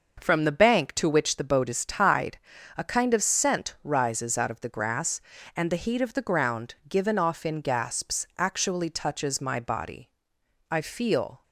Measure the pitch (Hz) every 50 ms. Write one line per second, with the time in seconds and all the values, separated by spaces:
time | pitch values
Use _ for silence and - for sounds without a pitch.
0 | _ _ _ - - - 170 156 156 156 147 - 208 233 240 185 139 - - -
1 | - 160 147 151 151 - - - 143 135 139 131 127 120 117 - - - - -
2 | 202 180 151 135 - - - _ _ - - - - - - - - - - 247
3 | 247 247 233 220 - - - - - 285 233 - - - - - _ 143 147 135
4 | 127 117 113 - 117 117 - 120 117 - 113 _ - 120 - 113 107 110 117 131
5 | 165 - - - _ - - - - - _ - 170 170 175 170 - 226 240 247
6 | 262 226 - 277 226 - 180 160 135 123 117 110 117 - - _ _ 147 - 196
7 | 190 220 214 202 170 165 160 - - 160 156 156 147 143 127 120 117 123 - -
8 | - - - - - _ _ - 175 190 _ - - 202 180 180 170 165 _ -
9 | - 151 - - - 143 131 - 139 131 127 123 120 - 113 113 - - - -
10 | 123 _ _ _ _ _ _ _ _ _ _ _ _ _ 160 160 151 - - -
11 | 240 226 175 127 104 - - - _ _